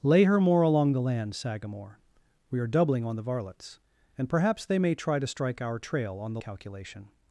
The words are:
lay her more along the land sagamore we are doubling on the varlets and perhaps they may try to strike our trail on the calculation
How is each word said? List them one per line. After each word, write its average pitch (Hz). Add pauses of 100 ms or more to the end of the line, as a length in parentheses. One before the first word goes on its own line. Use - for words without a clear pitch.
lay 160
her 202
more 175
along 151
the 131
land 117
sagamore 104 (500)
we 127
are 120
doubling 131
on 117
the 113
varlets 113 (400)
and 131
perhaps 190
they 190
may 175
try 151
to 135
strike 127
our 117
trail 113
on 110
the 113
calculation 98 (200)